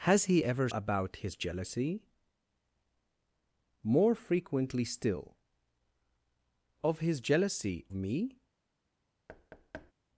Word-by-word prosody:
"Has 195 +3 +7
he 180 -4 +5
ever 125 +1 +1
about 100 -4 -2
his - - -7
jealousy?" 120 - -4 1.8
"More 155 - +6
frequently 140 - -1
still." 115 -5 -3 1.5
"Of 160 +1 +1
his 165 -3 0
jealousy 145 - +1
me?" 150 - -3
135 Hz, 75 wpm, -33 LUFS, 110-180 Hz, 1.8 s, Has